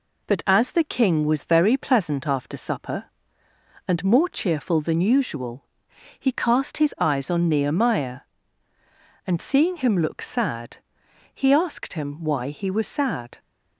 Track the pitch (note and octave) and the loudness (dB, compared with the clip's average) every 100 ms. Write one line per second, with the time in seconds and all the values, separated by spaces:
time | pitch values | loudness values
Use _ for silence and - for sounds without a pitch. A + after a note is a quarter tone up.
0 | _ _ _ F#3 - F#3+ B3+ F4 D#4 - | _ _ _ -2 2 2 2 0 -2 0
1 | G#3 D#3+ D3+ D#3 - E3 F#3+ C4 - B3 | 2 2 2 0 2 4 4 0 2 0
2 | F3 C#3+ D3+ C3+ - B2 - C3 - D#3+ | 2 -4 -2 -4 -4 -10 -6 -6 -4 -6
3 | - _ _ _ _ _ _ - - F3 | -8 _ _ _ _ _ _ -12 -2 0
4 | F#3+ A#3+ E4+ - F#3+ D#3 - D#3+ D3+ E3 | 4 4 2 -2 -2 -2 0 -2 0 0
5 | F#3 C4+ B3+ C3+ B2 B2 _ _ _ _ | 2 2 0 -6 -8 -10 _ _ _ _
6 | - _ C4+ - A#3+ B3 C#4 - D4+ - | -20 _ -4 -2 0 0 0 -2 -2 2
7 | E3 C#3 - F3 E3+ D3+ C#3+ E3 A#3+ G3 | 0 0 0 0 2 2 2 2 0 0
8 | C3 B2+ _ _ _ _ _ _ _ _ | -4 -8 _ _ _ _ _ _ _ _
9 | _ _ - F3 - C4+ E4+ F4+ B3 F#3+ | _ _ -4 -4 0 2 2 2 0 2
10 | D#3 - - - F#3+ A#2 A#2 - _ _ | 0 -4 -6 -4 -2 -4 -10 -16 _ _
11 | _ _ _ - C4+ C#4+ F4 - - D#3+ | _ _ _ -2 2 4 2 -6 -8 -6
12 | C#3+ D3+ D#3 C#3 C3 D3 F#3+ G3 G#3 - | -6 -4 -2 -2 -4 -6 -4 -2 -4 -2
13 | C#4 D3 A#2+ - _ _ _ | -2 -4 -8 -18 _ _ _